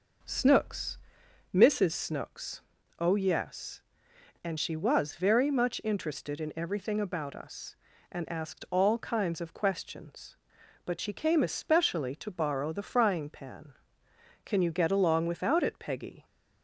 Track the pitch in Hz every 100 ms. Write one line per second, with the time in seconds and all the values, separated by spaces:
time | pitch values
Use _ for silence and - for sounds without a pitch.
0 | _ _ - - 262 285 - - - -
1 | - _ _ _ _ 180 254 - 175 -
2 | - 151 - - - - _ _ _ _
3 | 170 202 190 156 95 - - - _ _
4 | _ - - _ 170 160 - 160 196 277
5 | 151 - 185 226 277 269 240 - 214 208
6 | 156 - - 147 156 - 165 202 - 208
7 | 202 170 143 - - - - - _ _
8 | _ 180 170 165 156 - - 185 196 233
9 | - 226 185 170 165 - 196 185 - -
10 | 151 - - _ _ _ - _ - 175
11 | - 190 311 330 175 - - 320 - 170
12 | 127 143 - 175 151 139 151 165 - 247
13 | 220 180 147 - 135 92 147 - _ _
14 | _ _ - _ - 196 175 160 165 196
15 | 180 160 170 170 190 330 320 - - 131
16 | - - _ _ _ _